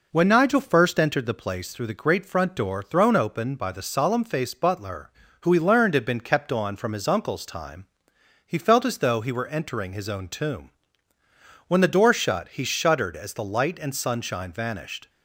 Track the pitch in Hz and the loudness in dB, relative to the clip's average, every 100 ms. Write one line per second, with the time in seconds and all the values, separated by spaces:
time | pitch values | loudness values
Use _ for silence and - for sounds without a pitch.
0 | _ 156 185 226 269 285 - 170 175 - | _ 2 6 6 6 2 4 4 6 4
1 | 156 143 117 110 101 92 90 - 113 113 | 0 0 -4 -6 -4 -6 -8 -8 -8 -4
2 | 151 190 196 190 185 - 98 95 - 170 | 0 0 0 -2 -2 -2 -2 -4 -2 2
3 | 226 202 107 - 120 139 95 92 - - | 4 4 0 -2 -6 -4 -6 -6 -6 -2
4 | 156 233 226 139 127 - 170 185 98 82 | 0 0 -2 -4 -4 -2 -2 -2 -8 -12
5 | - _ _ _ 170 175 165 233 226 143 | -14 _ _ _ 2 4 6 4 4 2
6 | 117 120 - 143 - 120 101 101 117 107 | 0 -4 0 -2 0 -2 -2 -4 -6 -4
7 | 120 202 - 95 - 90 71 78 98 _ | 0 0 -2 -8 -10 -12 -12 -14 -20 _
8 | _ _ _ _ _ 170 - 233 247 - | _ _ _ _ _ -4 4 4 2 -2
9 | 131 117 117 123 123 156 151 117 92 101 | 0 0 -2 -4 -4 -6 -6 -6 -6 -8
10 | 101 101 92 - 151 104 71 _ _ _ | -6 -8 -8 -6 -6 -6 -12 _ _ _
11 | _ _ _ _ - - _ 180 180 170 | _ _ _ _ -20 -20 _ 4 4 6
12 | 226 226 - 92 80 - 127 - 165 156 | 4 4 0 -4 -6 -8 -6 0 2 2
13 | 95 80 101 - 101 107 147 180 151 - | -2 -6 -12 -8 -4 -2 -2 -4 -8 -4
14 | 135 120 - 95 92 87 117 98 - - | -4 -4 -4 -8 -8 -6 -6 -6 -10 -14
15 | - _ | -16 _